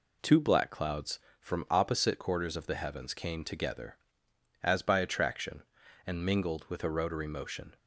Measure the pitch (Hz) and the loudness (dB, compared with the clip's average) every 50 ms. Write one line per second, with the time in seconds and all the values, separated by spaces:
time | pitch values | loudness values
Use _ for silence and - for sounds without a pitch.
0 | _ _ _ _ - - 151 160 151 120 92 69 - - - - 78 76 73 73 | _ _ _ _ 6 8 8 8 8 6 4 4 4 0 -4 -4 -2 -2 -2 -4
1 | 71 - - - _ - _ _ _ - 90 85 76 _ 82 92 101 - - - | -4 -8 -10 -10 _ -20 _ _ _ -4 -2 -2 0 _ 4 4 4 4 2 0
2 | - 117 - - - - 90 87 85 85 78 82 78 - 76 76 78 73 71 69 | 2 0 0 -2 -2 -2 -2 0 -2 -4 -4 -6 -4 -4 -4 -4 -4 -6 -6 -8
3 | 67 - - - - 85 82 82 80 - - 76 82 69 - 60 57 - - _ | -10 -10 -10 -6 -6 -6 -6 -6 -6 -8 -4 -4 -4 -4 -4 -6 -10 -12 -14 _
4 | _ _ _ _ _ _ _ _ _ _ _ _ - 87 92 90 - - 98 95 | _ _ _ _ _ _ _ _ _ _ _ _ 0 0 0 2 2 2 2 2
5 | 92 85 - - 82 64 - - - - - 76 - _ _ _ - - - - | 2 0 0 0 0 0 -2 -4 -8 -10 -10 -12 -18 _ _ _ -20 -20 -20 -14
6 | _ - 87 87 87 95 98 101 90 87 80 78 - - 90 82 - 82 78 80 | _ -6 -4 -2 0 2 2 2 2 0 -4 -4 -6 -8 -6 -2 -2 -2 0 0
7 | 82 82 82 78 78 76 76 71 67 - - - - 65 - _ _ | -2 -2 -2 -4 -4 -4 -6 -6 -6 -8 -8 -10 -12 -14 -20 _ _